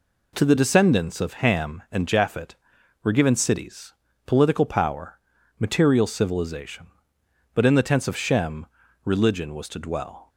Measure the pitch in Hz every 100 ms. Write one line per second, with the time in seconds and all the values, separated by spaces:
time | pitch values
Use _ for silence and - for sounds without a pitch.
0 | _ _ _ - 143 139 131 185 196 107
1 | 82 - 90 - 127 87 76 82 - 101
2 | 87 107 98 87 82 - _ _ _ _
3 | 110 113 139 120 - 92 71 - - _
4 | _ _ - 127 147 156 147 - 80 71
5 | 82 _ _ _ _ _ 107 - 156 127
6 | 107 - 101 90 82 76 71 - 85 _
7 | _ _ _ _ _ - 123 139 - 139
8 | - - - 123 82 78 85 _ _ _
9 | - 98 110 90 76 76 - 80 82 82
10 | 69 - -